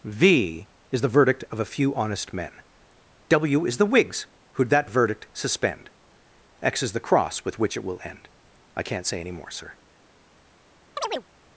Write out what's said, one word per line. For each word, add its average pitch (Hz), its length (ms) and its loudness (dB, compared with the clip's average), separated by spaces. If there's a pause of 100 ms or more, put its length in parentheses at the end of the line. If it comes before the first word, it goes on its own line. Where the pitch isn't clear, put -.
V 104 640 2 (240)
is 123 100 -2
the 127 60 0
Verdict 131 440 4
of 110 80 -6
a 110 60 -2
few 139 300 -2
honest 107 380 -4
men, 87 180 -8 (760)
W 156 360 2
is 120 120 -2
the 208 80 4
Whigs, 220 420 2 (260)
who'd 127 160 0
that 143 200 2
verdict 107 440 0
suspend, - 560 -4 (760)
X - 180 -2
is 110 120 -4
the 113 60 -4
cross 101 460 0
with 98 140 -6
which 107 180 0
it 110 60 -8
will 92 200 -8
end. - 240 -16 (480)
I - 80 -6
can't 92 220 -6
say 95 140 -6
any 87 120 -10
more, 85 200 -12
sir. - 220 -16 (1800)